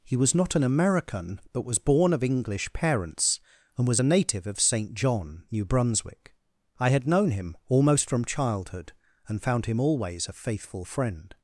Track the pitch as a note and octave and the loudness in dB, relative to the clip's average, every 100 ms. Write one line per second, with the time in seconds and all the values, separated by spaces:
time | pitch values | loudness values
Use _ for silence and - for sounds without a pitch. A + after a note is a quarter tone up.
0 | - B2 C3 E3+ F3+ E3+ C3 C#3 F#3 F#3 | -2 2 2 2 2 2 2 2 2 2
1 | - F#2+ F2 F2+ - B2 A#2+ A#2+ - C#3+ | -2 -8 -8 -12 -8 -8 -4 -2 2 4
2 | F3+ D3+ C3 C3 A2 G2 - - E3 B2 | 4 2 2 0 -2 -4 -6 -2 0 0
3 | E2+ - - - _ _ _ - B2 B2 | -2 -2 -2 -2 _ _ _ -2 2 4
4 | C3 F3+ - G2+ G2 G2 - A2+ G#2+ A2+ | 4 4 2 -4 -8 -2 0 0 -4 -2
5 | C3 A#2 D#2 D#2+ - A2 G2 B2+ A#2+ A2 | 0 0 -4 -12 -6 -4 0 2 2 0
6 | - - - _ _ _ _ _ B2+ C#3 | -4 -18 -20 _ _ _ _ _ 2 2
7 | C3 F3+ G#3+ G2 F2 - _ B2+ C#3+ D3 | 2 2 2 -2 -6 -12 _ 4 6 4
8 | - B2 A#2 - C3 G#2 F2+ F#2 - - | 2 -2 -2 -2 -2 -2 -6 -12 -12 -20
9 | _ _ - G#2+ - A#2+ A#2 A2+ C#3+ D3 | _ _ -8 -4 -2 -2 0 0 0 0
10 | F#2 F2 - - - G#2+ - G2 F2+ - | -4 -6 -10 -8 -6 -6 -8 -12 -8 -4
11 | B2 E2 F#2 - | -4 -4 -16 -20